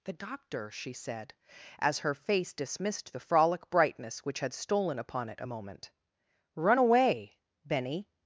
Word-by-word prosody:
"The 190 - -6
doctor," 200 - -9
she 130 +4 -8
said, 115 -4 -9 0.5
as 145 0 +2
her 145 -2 0
face 180 +6 -1
dismissed 185 +9 -5
the 130 - -8
frolic 165 +4 +4
brightness 155 -9 +2
which 140 0 -4
had 135 -3 -3
stolen 195 -7 -1
upon 120 0 -5
it 105 - -13
a 130 - -7
moment. 110 -6 -11 0.6
"Run 210 +11 +5
away, 240 - +5 0.3
Benny." 150 +6 -3
150 Hz, 155 wpm, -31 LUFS, 125-195 Hz, 0.6 s, Run